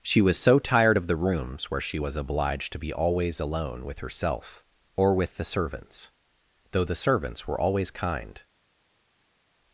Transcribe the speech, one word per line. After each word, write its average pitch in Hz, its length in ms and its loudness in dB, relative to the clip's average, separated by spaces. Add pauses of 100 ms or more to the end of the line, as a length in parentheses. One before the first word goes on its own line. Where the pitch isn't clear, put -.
She - 180 4
was 92 160 6
so 127 200 8
tired 113 400 4
of 87 120 0
the 85 100 2
rooms 76 520 -2
where 69 120 -4
she - 180 -6
was 73 200 -4
obliged 71 560 -2
to 76 60 -10
be 76 140 -6
always 87 480 0
alone 73 460 -4
with 69 160 -10
herself - 640 -4 (320)
or 95 180 4
with 90 220 -2
the 85 80 -4
servants, - 680 -4 (640)
though 92 120 2
the 85 120 -4
servants 76 500 -2
were 76 140 -4
always 95 320 0
kind. 64 500 -8 (1300)